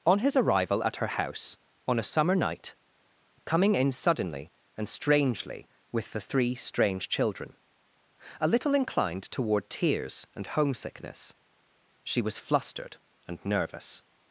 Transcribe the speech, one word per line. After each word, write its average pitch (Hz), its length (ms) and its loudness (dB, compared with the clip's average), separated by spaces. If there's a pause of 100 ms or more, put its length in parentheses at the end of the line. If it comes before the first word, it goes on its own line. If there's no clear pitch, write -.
On 196 140 6
his 262 160 2
arrival 107 480 4
at 110 140 0
her 110 100 0
house, - 500 -4 (300)
on 123 120 2
a 107 40 -2
summer 160 320 2
night, 90 400 -2 (720)
coming 185 300 2
in 135 160 2
suddenly 90 600 -2 (260)
and 107 120 -4
strangely 135 800 0 (240)
with 113 200 -4
the 107 100 -4
three 123 340 0
strange 101 540 0
children 104 440 -2 (880)
a 160 80 0
little 247 280 2
inclined 110 480 0
toward 107 460 0
tears 92 680 -2
and 98 120 -8
homesickness - 840 -4 (680)
she - 180 0
was 107 160 -2
flustered - 600 -4 (300)
and 87 160 -8
nervous. - 580 -2 (300)